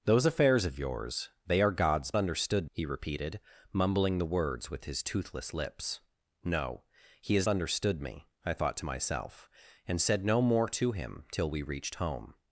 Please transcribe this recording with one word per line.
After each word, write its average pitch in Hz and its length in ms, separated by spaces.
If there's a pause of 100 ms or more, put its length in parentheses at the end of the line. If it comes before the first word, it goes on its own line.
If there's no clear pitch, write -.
"Those 120 200
affairs 131 400
of 69 140
yours 62 500 (160)
they 90 160
are 104 100
God's 78 440
understood," 92 560
he 85 140
repeated, 71 540 (340)
mumbling 95 460
the 87 60
words 80 460
with 71 140
his - 180
toothless - 500
lips. - 460 (440)
"No, 76 400 (380)
he - 140
has 95 140
understood 92 540
me," 62 260 (180)
I 85 80
thought 76 240
to - 80
myself, 67 640 (360)
and 87 140
said 101 240
no 110 180
more 113 280
to 123 220
him 60 400
till 82 180
we 73 120
reached 69 340
home. 67 380 (180)